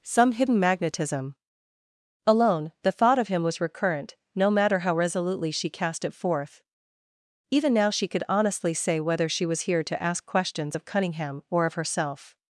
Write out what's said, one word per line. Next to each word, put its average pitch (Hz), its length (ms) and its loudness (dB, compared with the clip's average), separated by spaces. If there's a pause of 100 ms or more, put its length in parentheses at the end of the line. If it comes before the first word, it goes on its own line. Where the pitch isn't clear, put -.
Some 247 300 2
hidden 247 260 2
magnetism? 156 760 -2 (880)
Alone, 214 460 2 (120)
the 190 80 2
thought 247 280 4
of 220 80 -2
him 180 160 0
was 165 180 -2
recurrent, 165 540 -4 (180)
no 190 160 2
matter 202 300 2
how 175 160 0
resolutely 175 560 0
she 160 180 -4
cast 165 340 -6
it 151 100 -4
forth. 151 500 -4 (880)
Even 277 240 2
now 208 160 4
she 202 180 -2
could 175 220 -2
honestly 196 440 0
say 160 260 0
whether 165 280 0
she - 180 -2
was 165 160 -2
here 170 220 0
to - 180 -6
ask 175 240 -4
questions 165 520 -2
of 156 100 -6
Cunningham 160 640 -4
or 170 160 2
of 165 100 -2
herself. 151 640 -6 (160)